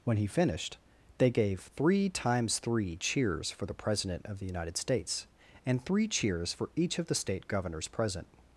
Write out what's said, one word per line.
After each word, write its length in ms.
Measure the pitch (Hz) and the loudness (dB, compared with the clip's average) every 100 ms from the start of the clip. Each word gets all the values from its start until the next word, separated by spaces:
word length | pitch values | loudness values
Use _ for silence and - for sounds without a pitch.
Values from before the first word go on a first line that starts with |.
When 140 | - 110 | 2 2
he 100 | 104 | 2
finished, 500 | - 170 78 - - _ _ - - | 2 2 0 -6 -12 _ _ -20 2
they 100 | 127 | 4
gave 300 | 120 104 92 - | 4 2 0 -8
"three 340 | - 147 196 196 | 2 4 4 2
times 500 | - 123 123 113 - | 0 2 2 2 0
three 380 | 120 117 98 82 | 0 0 0 -2
cheers" 560 | - 143 117 76 - | -2 2 2 0 -4
for 140 | - 98 | -6 -8
the 80 | |
President 520 | - - 104 98 87 - | -4 -2 0 -2 -4 -6
of 140 | 98 | -8
the 60 | 95 | -6
United 320 | 90 82 - | -4 -4 -4
States, 500 | - 123 82 - - _ - - - | 0 -2 0 -8 -8 _ -20 -8 -2
and 180 | 127 | 0
three 240 | - 196 220 | 2 0 2
cheers 460 | - 113 85 85 | 0 0 0 -2
for 180 | - 113 - | -4 -4 0
each 220 | 175 - | 0 -2
of 100 | 165 | -2
the 80 | 151 | -2
State 320 | - 95 - | 0 -4 -2
Governors 400 | 101 90 80 - | -2 -2 -6 -6
present. 400 | - 110 90 - - - | -2 0 -2 -10 -20 -20